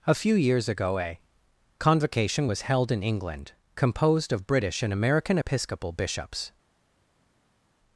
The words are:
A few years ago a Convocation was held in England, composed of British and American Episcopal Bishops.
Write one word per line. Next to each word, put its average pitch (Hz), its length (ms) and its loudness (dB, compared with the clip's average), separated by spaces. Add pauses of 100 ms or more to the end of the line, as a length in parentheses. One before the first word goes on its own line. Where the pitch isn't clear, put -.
A 156 80 6
few 220 180 0
years 127 340 4
ago 98 300 -2
a 85 220 -6 (580)
Convocation 147 720 2
was 101 160 -2
held 127 300 0
in 101 100 -2
England, 92 480 -4 (240)
composed 156 560 2
of 101 160 -2
British 127 340 0
and 104 120 -2
American 143 460 2
Episcopal 117 560 -4
Bishops. - 600 -6 (1400)